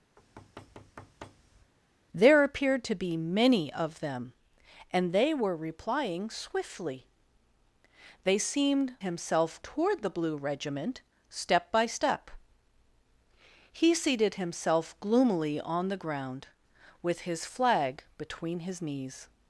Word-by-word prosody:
There 295 -1 +9
appeared 270 -2 +1
to 220 - -1
be 180 -4 -4
many 180 - +3
of 160 -1 -5
them 125 -5 -7 0.6
and 180 -1 +1
they 260 +11 +4
were 210 - 0
replying 180 - -4
swiftly. 175 - -7 1.2
They 190 +1 +4
seemed 275 +2 +1
himself 170 -3 -2
toward 360 +5 -1
the 195 - -2
blue 165 -3 -3
regiment, 145 - -5 0.3
step 175 -3 +1
by 225 +1 +4
step. 230 +6 -1 1.4
He 330 +1 +5
seated 260 - +2
himself 170 -3 -2
gloomily 205 - +2
on 175 +3 -2
the 200 - -3
ground 140 -6 -7 0.5
with 175 0 -2
his 170 -2 -5
flag 230 - +1
between 165 +3 -7
his 180 +1 -8
knees. 135 -4 -8
180 Hz, 110 wpm, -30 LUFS, 160-235 Hz, 1.4 s, There